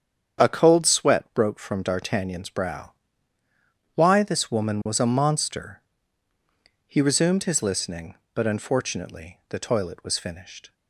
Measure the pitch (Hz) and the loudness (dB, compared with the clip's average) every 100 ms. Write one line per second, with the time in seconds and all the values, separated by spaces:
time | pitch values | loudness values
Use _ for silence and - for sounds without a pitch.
0 | _ _ _ - 120 - 165 170 160 - | _ _ _ 0 2 6 6 6 4 2
1 | 143 101 - - 107 - - 98 92 92 | 4 2 0 0 0 -2 -6 -4 -2 -4
2 | - 107 92 87 98 - 92 73 - _ | -2 -4 -4 -8 -8 -6 -6 -6 -14 _
3 | _ _ _ _ _ _ _ _ _ - | _ _ _ _ _ _ _ _ _ 2
4 | 170 202 208 165 - 113 107 104 107 107 | 4 4 2 -4 -2 -2 -2 -4 -4 0
5 | 120 127 147 151 - - 85 - _ _ | 0 2 2 0 -2 -8 -12 -18 _ _
6 | _ _ _ _ _ _ _ _ _ 151 | _ _ _ _ _ _ _ _ _ 2
7 | 139 135 165 190 190 147 104 92 - 85 | 2 2 2 0 -2 -2 -2 -2 -6 -10
8 | 85 - _ - 110 104 - 131 - 95 | -12 -18 _ -2 -2 -2 -2 -2 -2 -8
9 | 87 85 87 - _ 101 - 117 90 - | -10 -14 -18 -20 _ -10 -2 -2 -2 -10
10 | 92 - 92 85 90 - - _ | -8 -6 -8 -12 -18 -20 -20 _